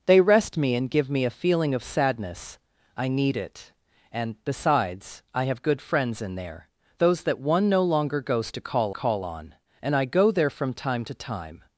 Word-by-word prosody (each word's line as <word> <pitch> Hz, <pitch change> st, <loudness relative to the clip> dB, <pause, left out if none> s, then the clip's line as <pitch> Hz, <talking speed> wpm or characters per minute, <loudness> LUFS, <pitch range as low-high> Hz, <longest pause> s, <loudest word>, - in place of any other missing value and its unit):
They 185 Hz, 0 st, +9 dB
rest 210 Hz, 0 st, +5 dB
me 135 Hz, -5 st, +2 dB
and 130 Hz, +1 st, -2 dB
give 150 Hz, -1 st, +1 dB
me 135 Hz, -2 st, 0 dB
a -, -, +1 dB
feeling 165 Hz, +1 st, +1 dB
of 125 Hz, -, -4 dB
sadness; 115 Hz, -, -2 dB, 0.4 s
I 125 Hz, +3 st, -2 dB
need 135 Hz, 0 st, 0 dB
it. -, -, -9 dB, 0.4 s
And, 115 Hz, -1 st, -5 dB
besides, 130 Hz, -, -1 dB
I 130 Hz, +1 st, 0 dB
have 130 Hz, -2 st, -3 dB
good 145 Hz, -2 st, 0 dB
friends 125 Hz, -8 st, -1 dB
in 95 Hz, -4 st, -7 dB
there, 90 Hz, -3 st, -11 dB, 0.3 s
those 175 Hz, -1 st, +3 dB
that -, -, -1 dB
one 165 Hz, +9 st, +2 dB
no 190 Hz, -1 st, +4 dB
longer 150 Hz, -4 st, +1 dB
goes 120 Hz, -4 st, -2 dB
to -, -, -7 dB
call 110 Hz, -6 st, -1 dB
call 105 Hz, -3 st, -2 dB
on, 80 Hz, -3 st, -10 dB, 0.3 s
and 145 Hz, +3 st, -1 dB
I 135 Hz, -1 st, +3 dB
go 185 Hz, +11 st, +4 dB
there 165 Hz, -9 st, +2 dB
from 140 Hz, -3 st, -4 dB
time 120 Hz, +1 st, -3 dB
to -, -, -10 dB
time. 85 Hz, -, -10 dB
130 Hz, 200 wpm, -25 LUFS, 115-150 Hz, 0.4 s, They